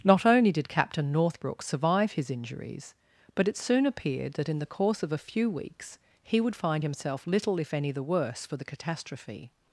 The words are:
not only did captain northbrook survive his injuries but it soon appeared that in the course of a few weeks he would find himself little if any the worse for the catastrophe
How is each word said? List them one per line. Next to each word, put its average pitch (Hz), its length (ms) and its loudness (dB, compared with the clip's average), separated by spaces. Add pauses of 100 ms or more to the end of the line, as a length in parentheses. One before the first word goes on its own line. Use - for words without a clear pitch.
not 190 220 8
only 233 260 8
did 151 180 -2
captain 143 420 0
northbrook 160 500 0
survive 175 520 2
his 135 160 -4
injuries 120 680 -10 (400)
but 190 120 4
it 214 100 -2
soon 254 280 2
appeared 139 480 -2
that 147 160 -2
in 151 100 -2
the 151 60 -4
course 208 380 0
of 147 80 -4
a 151 60 -2
few 226 320 -2
weeks - 500 -10 (240)
he 226 180 2
would 233 140 -2
find 156 280 0
himself 143 460 -4
little 190 320 0
if 156 140 -4
any 143 180 -2
the 139 120 -6
worse 139 420 -2
for 147 120 -8
the 151 80 -10
catastrophe - 840 -10 (220)